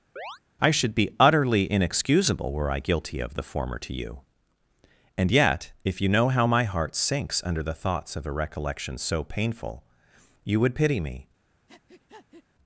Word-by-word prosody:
I 145 Hz, -, +7 dB
should 130 Hz, -8 st, +2 dB
be 110 Hz, -3 st, +2 dB
utterly 130 Hz, -8 st, +6 dB
inexcusable 100 Hz, -, +2 dB
were 75 Hz, -1 st, -3 dB
I 70 Hz, 0 st, -3 dB
guilty -, -, -3 dB
of -, -, -7 dB
the -, -, -5 dB
former 60 Hz, -1 st, -6 dB
to -, -, -10 dB
you. 60 Hz, -2 st, -9 dB, 1.0 s
And 95 Hz, -1 st, +1 dB
yet, -, -, +4 dB
if 95 Hz, -1 st, -3 dB
you 100 Hz, -, +1 dB
know 115 Hz, +5 st, +4 dB
how 120 Hz, -3 st, +3 dB
my 120 Hz, +1 st, +4 dB
heart 85 Hz, -9 st, -4 dB
sinks -, -, 0 dB
under 85 Hz, -3 st, -3 dB
the 80 Hz, +1 st, -5 dB
thoughts -, -, -5 dB
of 80 Hz, -, -8 dB
a 75 Hz, -, -6 dB
recollection 75 Hz, -1 st, -6 dB
so -, -, -2 dB
painful, 115 Hz, +2 st, -6 dB, 0.6 s
you 105 Hz, +2 st, +1 dB
would 125 Hz, +1 st, +1 dB
pity 150 Hz, -, +1 dB
me. 70 Hz, -3 st, -10 dB
100 Hz, 160 wpm, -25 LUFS, 75-120 Hz, 1.0 s, I